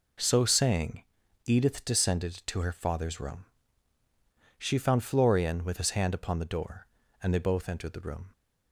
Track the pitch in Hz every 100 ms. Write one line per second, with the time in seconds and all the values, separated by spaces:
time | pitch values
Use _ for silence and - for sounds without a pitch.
0 | _ - - 123 120 - 135 90 78 -
1 | _ _ _ _ - 120 135 - - 113
2 | - 90 87 85 - 95 87 - 87 82
3 | 80 80 69 71 - _ _ _ _ _
4 | _ _ _ _ _ _ - 135 - 127
5 | - 135 127 98 85 85 87 87 90 104
6 | 92 90 - 85 82 85 - - - _
7 | _ _ 95 90 92 92 92 85 80 -
8 | 87 80 95 _ _ _ _